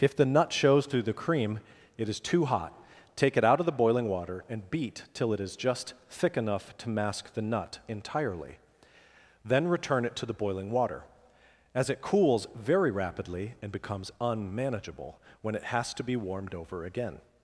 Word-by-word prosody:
If 140 Hz, 0 st, +5 dB
the 145 Hz, -, +7 dB
nut 150 Hz, +5 st, +5 dB
shows 140 Hz, -1 st, +6 dB
through 130 Hz, -4 st, +1 dB
the 110 Hz, -, -1 dB
cream 110 Hz, -10 st, 0 dB, 0.4 s
it 110 Hz, -1 st, -3 dB
is 105 Hz, -, -2 dB
too 175 Hz, -2 st, +3 dB
hot; -, -, 0 dB, 0.4 s
take 140 Hz, -1 st, +4 dB
it -, -, +5 dB
out -, -, +8 dB
of 180 Hz, -, +1 dB
the 170 Hz, -, +3 dB
boiling 115 Hz, -2 st, +4 dB
water 90 Hz, -1 st, -4 dB
and 110 Hz, -5 st, -9 dB
beat 160 Hz, -, -4 dB
till 120 Hz, -5 st, 0 dB
it 100 Hz, -, -2 dB
is 95 Hz, -, -7 dB
just 125 Hz, 0 st, -1 dB, 0.2 s
thick 175 Hz, -2 st, 0 dB
enough 105 Hz, -5 st, -2 dB
to 120 Hz, -, -8 dB
mask 105 Hz, -2 st, -2 dB
the 115 Hz, -, -3 dB
nut 110 Hz, -4 st, -3 dB
entirely, 110 Hz, -, -5 dB, 0.8 s
then 130 Hz, +9 st, +4 dB
return 140 Hz, -8 st, +2 dB
it -, -, -4 dB
to 125 Hz, -, -4 dB
the 115 Hz, -, -4 dB
boiling 100 Hz, 0 st, -4 dB
water, 125 Hz, -2 st, +1 dB, 0.7 s
as 130 Hz, +2 st, +1 dB
it 140 Hz, -, -1 dB
cools 135 Hz, -, +4 dB
very 135 Hz, -, +4 dB
rapidly 95 Hz, +1 st, -5 dB
and 105 Hz, -1 st, -9 dB
becomes 100 Hz, 0 st, -6 dB
unmanageable, 115 Hz, +1 st, -4 dB, 0.2 s
when 110 Hz, 0 st, -3 dB
it 105 Hz, -, -4 dB
has 120 Hz, -1 st, -1 dB
to -, -, -5 dB
be 125 Hz, 0 st, -1 dB
warmed 95 Hz, -3 st, -5 dB
over 85 Hz, -1 st, -9 dB
again. 105 Hz, +2 st, -6 dB
115 Hz, 185 wpm, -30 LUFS, 100-130 Hz, 0.8 s, out